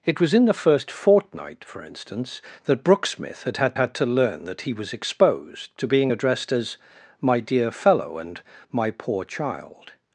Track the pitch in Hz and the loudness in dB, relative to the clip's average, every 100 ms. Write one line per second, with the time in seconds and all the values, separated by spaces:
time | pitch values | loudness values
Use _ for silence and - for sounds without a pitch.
0 | - 156 165 214 240 190 165 143 - - | -2 2 4 6 6 4 4 4 2 0
1 | - 202 - 82 73 - - 98 80 78 | 6 6 4 -12 -12 -14 -16 -14 -14 -16
2 | - 101 127 - - - - 139 170 196 | -10 -8 -8 -10 -18 -8 -2 0 4 4
3 | - - 71 - - - 135 - 127 - | 2 -6 -12 -8 -6 0 0 2 -2 0
4 | 127 123 123 76 82 95 135 107 104 117 | 0 2 2 0 -10 -8 -8 -6 -8 -8
5 | - - 180 82 76 - - - 117 135 | -10 -2 -2 -2 -10 -18 -20 -8 0 0
6 | 135 113 131 127 - 123 110 - _ - | 0 0 -2 -2 -2 -4 -4 -12 _ -20
7 | - _ 131 120 110 127 117 - 202 156 | -20 _ 0 0 0 -2 -2 2 2 4
8 | 76 80 82 87 - - _ 123 110 104 | 0 -10 -10 -14 -16 -20 _ -2 -2 -4
9 | - 98 90 - 143 78 73 - - - | -4 -4 -4 -8 -6 -8 -14 -20 -20 -20
10 | _ | _